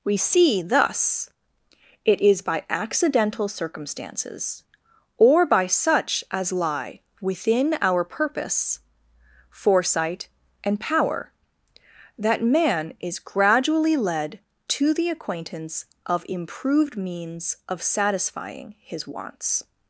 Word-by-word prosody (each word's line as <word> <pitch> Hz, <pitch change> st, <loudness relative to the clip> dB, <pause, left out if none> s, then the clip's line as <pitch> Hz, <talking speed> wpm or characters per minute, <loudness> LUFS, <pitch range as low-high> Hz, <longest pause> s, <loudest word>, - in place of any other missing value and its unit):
We 205 Hz, 0 st, 0 dB
see, 300 Hz, -, +5 dB
thus, 250 Hz, +12 st, +2 dB, 0.8 s
it 430 Hz, -3 st, +4 dB
is 405 Hz, 0 st, +6 dB
by -, -, -2 dB
accidental 220 Hz, -, +1 dB
circumstances, 160 Hz, -6 st, -6 dB, 0.5 s
or 355 Hz, -6 st, +7 dB
by 185 Hz, -, +3 dB
such 310 Hz, +11 st, +2 dB
as 190 Hz, -1 st, -2 dB
lie 165 Hz, -5 st, -3 dB, 0.2 s
within 230 Hz, -, 0 dB
our 180 Hz, -1 st, +3 dB
purpose, 300 Hz, -, -2 dB, 0.7 s
foresight, 180 Hz, -2 st, +1 dB, 0.4 s
and 205 Hz, 0 st, -1 dB
power, 315 Hz, +8 st, -1 dB, 0.9 s
that 225 Hz, +1 st, 0 dB
man 230 Hz, -, +2 dB
is 175 Hz, +1 st, -5 dB
gradually 260 Hz, +11 st, +3 dB
led 175 Hz, -, -2 dB, 0.3 s
to 290 Hz, +2 st, +2 dB
the 335 Hz, +2 st, -1 dB
acquaintance 165 Hz, -, -7 dB, 0.2 s
of 175 Hz, -1 st, -1 dB
improved 270 Hz, -, -1 dB
means 170 Hz, -3 st, -5 dB
of 185 Hz, -2 st, -6 dB
satisfying 205 Hz, +4 st, -2 dB
his -, -, -10 dB
wants. -, -, -3 dB
205 Hz, 105 wpm, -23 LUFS, 175-290 Hz, 0.9 s, or